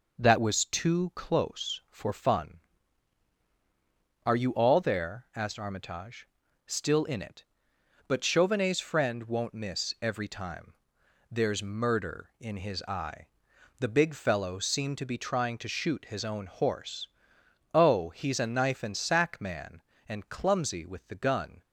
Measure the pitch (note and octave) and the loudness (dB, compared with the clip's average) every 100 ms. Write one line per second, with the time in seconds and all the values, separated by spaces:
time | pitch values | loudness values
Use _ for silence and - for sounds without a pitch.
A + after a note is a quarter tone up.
0 | _ - A#2 A2+ A2+ - - - E3 F3 | _ 4 6 8 6 2 0 0 2 2
1 | F3+ - - E3 F#2+ - - - _ - | 0 -4 0 2 2 -4 -8 -8 _ -4
2 | G#2 - - G2+ D#2+ E2 _ _ _ _ | -4 0 2 2 0 -16 _ _ _ _
3 | _ _ _ _ _ _ _ _ _ _ | _ _ _ _ _ _ _ _ _ _
4 | _ _ A#2 A#2+ B2+ A2+ A#2 D#3+ F3+ F#2+ | _ _ 0 2 2 4 6 6 4 0
5 | E2 A2 _ A2+ G#2+ - G#2 F#2+ - F2 | -2 -8 _ -6 -6 -6 -8 -8 -8 -10
6 | G#2 - - _ _ _ - - - D3+ | -12 -18 -20 _ _ _ -8 -4 2 2
7 | D#3+ A#2 D2 - _ _ _ _ _ _ | 2 -6 -8 -14 _ _ _ _ _ _
8 | _ C3 - E3 F#3+ G#3 F#3 F3+ - D#3+ | _ -2 2 4 4 4 0 -2 0 0
9 | C3 A#2+ A2+ A#2 A#2 A2 G#2 E2 - - | 0 -2 -4 -2 -2 -6 -6 -4 -6 -2
10 | A2+ G#2 G#2 - F#2 E2 - _ _ _ | -4 -2 -6 -6 -8 -10 -16 _ _ _
11 | _ _ _ A#2 A2 G2+ G2+ G#2 A#2+ A2+ | _ _ _ 0 0 0 -4 -2 0 0
12 | F2+ - - _ A2+ G2+ G2 F#2 - F#2+ | -2 -10 -16 _ -10 -8 -6 -8 -6 -6
13 | D#2 - - _ _ _ - _ A#2+ A#2 | -6 -10 -20 _ _ _ -20 _ 2 4
14 | D#3+ C#3+ - G#2 F#2 F#2 - - C#3 C#3 | 4 2 2 2 0 -4 -2 -2 -2 -6
15 | B2+ A#2+ - B2+ A#2+ A#2 G#2+ - F3 B2+ | -6 -6 -2 -2 -2 -4 -6 -4 -2 -2
16 | - G#2 A2 G#2+ F#2+ - C#3 F2 - - | -4 -6 -4 -6 -8 0 0 0 -8 -12
17 | - _ _ _ _ _ _ D#3 E3+ G#2 | -12 _ _ _ _ _ _ 6 6 6
18 | E2 - C#3+ C3 A2+ B2 C3+ B2+ A2 G2+ | 0 -4 -4 -2 -2 0 0 -2 -6 -6
19 | - E3 F3 - G2 D#2+ - D#2 _ _ | 0 2 2 -4 -6 -6 -10 -18 _ _
20 | - G#2+ - - F#3 G3 C#3+ F2 E2+ F2+ | -10 -10 -10 -2 2 2 0 -6 -10 -12
21 | _ - C3+ B2 D2 D2+ _ | _ -2 0 0 -4 -14 _